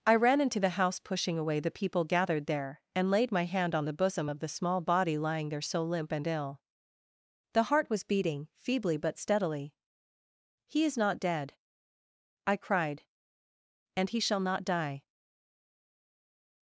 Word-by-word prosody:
I 225 - +8
ran 245 +5 +6
into 250 -6 +1
the 190 -2 +1
house, 185 -1 +2
pushing 185 -3 -2
away 155 -1 0
the 165 - -1
people 185 -2 -1
gathered 170 -3 +1
there, 145 -2 -3
and 185 +1 +2
laid 230 +5 +3
my 180 -3 +2
hand 175 -2 0
on 155 -1 +1
the 155 - -3
bosom 175 -3 0
of 145 0 -5
the 160 - -4
small 180 +3 -1
body 175 -2 +2
lying 155 0 -2
there 150 -1 -4
so 165 +2 -1
limp 165 -2 -3
and 150 -1 -2
ill. 145 -4 -3 0.9
The 225 0 +5
heart 295 +3 +3
was 215 -4 -1
beating, 165 -8 -1
feebly 220 -11 -1
but 160 +1 -3
steadily, 155 -9 -1 0.9
"He 305 +1 +2
is 290 -4 0
not 205 -4 +2
dead!" 160 -6 -2 0.9
I 200 - +5
cried, 170 -7 -1 0.9
"and 190 +1 +2
he 230 -1 -1
shall 205 -2 +2
not 190 +1 -1
die!" 155 -7 -2
175 Hz, 165 wpm, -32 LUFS, 155-195 Hz, 0.9 s, I